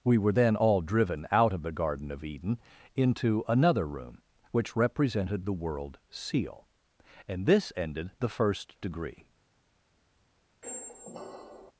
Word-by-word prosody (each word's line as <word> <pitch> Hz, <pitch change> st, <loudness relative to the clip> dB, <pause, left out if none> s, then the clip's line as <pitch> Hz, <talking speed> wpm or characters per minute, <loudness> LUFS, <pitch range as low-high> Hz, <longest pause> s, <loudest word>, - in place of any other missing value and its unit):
We 120 Hz, -2 st, +6 dB
were 105 Hz, -1 st, +3 dB
then 120 Hz, -1 st, +5 dB
all 105 Hz, -3 st, +5 dB
driven 85 Hz, -4 st, 0 dB
out 115 Hz, -3 st, +6 dB
of 90 Hz, -, -4 dB
the 80 Hz, +2 st, -5 dB
Garden 75 Hz, -2 st, -3 dB
of 70 Hz, +1 st, -10 dB
Eden, 75 Hz, -, -5 dB, 0.4 s
into 120 Hz, -4 st, +2 dB
another 130 Hz, -, +5 dB
room 65 Hz, -5 st, -11 dB, 0.3 s
which 115 Hz, -3 st, -1 dB
represented 110 Hz, -6 st, +1 dB
the 100 Hz, -, -2 dB
world; 75 Hz, -6 st, -6 dB
seal -, -, -4 dB, 0.6 s
and 95 Hz, +1 st, -6 dB
this 200 Hz, -2 st, +5 dB
ended 80 Hz, 0 st, -5 dB
the" 120 Hz, -, 0 dB
First 105 Hz, -4 st, -2 dB
Degree." 85 Hz, -1 st, -8 dB
100 Hz, 125 wpm, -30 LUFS, 80-115 Hz, 0.6 s, We